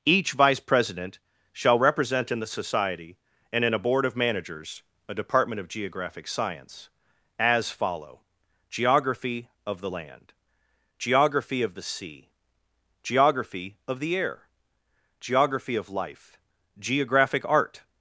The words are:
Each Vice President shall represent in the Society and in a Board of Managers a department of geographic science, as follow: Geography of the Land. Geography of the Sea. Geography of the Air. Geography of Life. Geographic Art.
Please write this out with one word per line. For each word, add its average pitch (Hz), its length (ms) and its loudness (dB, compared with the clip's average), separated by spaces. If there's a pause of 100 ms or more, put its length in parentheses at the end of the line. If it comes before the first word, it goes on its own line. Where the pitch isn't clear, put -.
Each 180 260 4
Vice 139 280 6
President 95 600 0 (340)
shall 120 240 4
represent 131 540 2
in 120 80 -2
the 110 80 -6
Society 92 680 -4 (340)
and 120 140 0
in 113 80 2
a 110 60 0
Board 131 260 2
of 117 100 -4
Managers 92 680 -4 (260)
a 104 60 -10
department 110 440 0
of 92 80 -10
geographic 90 600 -10
science, 87 640 -8 (480)
as 117 340 0
follow: 78 500 -6 (480)
Geography 123 800 0 (180)
of 98 140 -6
the 95 100 -6
Land. 80 440 -12 (680)
Geography 135 640 2
of 92 120 -4
the 95 60 -12
Sea. 78 480 -12 (760)
Geography 123 760 0 (100)
of 127 120 -4
the 160 160 -4
Air. 147 340 -6 (680)
Geography 131 560 0
of 98 140 -4
Life. 90 480 -8 (420)
Geographic 131 680 2
Art. 143 340 2 (200)